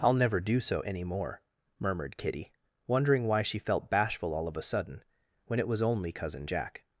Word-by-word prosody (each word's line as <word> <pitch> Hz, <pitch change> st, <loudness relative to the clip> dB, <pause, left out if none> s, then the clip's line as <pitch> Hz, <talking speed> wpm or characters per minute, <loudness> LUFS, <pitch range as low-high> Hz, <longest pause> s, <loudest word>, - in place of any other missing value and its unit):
"I'll 120 Hz, -, +8 dB
never 125 Hz, -6 st, +4 dB
do 110 Hz, +7 st, +2 dB
so 125 Hz, -, 0 dB
any 95 Hz, -4 st, -5 dB
more," 90 Hz, +3 st, -5 dB, 0.4 s
murmured 90 Hz, -8 st, -3 dB
Kitty, -, -, -5 dB, 0.4 s
wondering 130 Hz, -1 st, +4 dB
why 110 Hz, 0 st, +4 dB
she 105 Hz, 0 st, 0 dB
felt -, -, -1 dB
bashful 80 Hz, -, +2 dB
all 80 Hz, +2 st, -2 dB
of 80 Hz, -1 st, -6 dB
a 80 Hz, -, -4 dB
sudden, -, -, -2 dB, 0.4 s
when 115 Hz, -, -1 dB
it 120 Hz, -, +1 dB
was 115 Hz, -1 st, +1 dB
only 110 Hz, -7 st, +1 dB
cousin 70 Hz, -2 st, -6 dB
Jack. -, -, -4 dB
105 Hz, 195 wpm, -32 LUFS, 90-120 Hz, 0.4 s, I'll